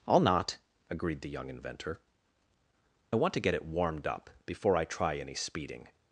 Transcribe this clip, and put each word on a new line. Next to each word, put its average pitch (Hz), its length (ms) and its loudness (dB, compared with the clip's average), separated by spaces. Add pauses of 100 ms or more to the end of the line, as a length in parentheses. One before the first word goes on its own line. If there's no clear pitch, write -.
"I'll 147 120 6
not," 95 400 4 (320)
agreed 82 320 -2
the 73 80 -8
young 67 200 -8
inventor. 64 500 -8 (1160)
"want 156 180 2
to 135 80 -2
get 87 140 4
it 78 100 -4
warmed 80 420 0
up 57 220 -4 (160)
before 90 320 2
I 82 80 2
try 80 320 -2
any 67 180 -8
speeding." 65 540 -8 (220)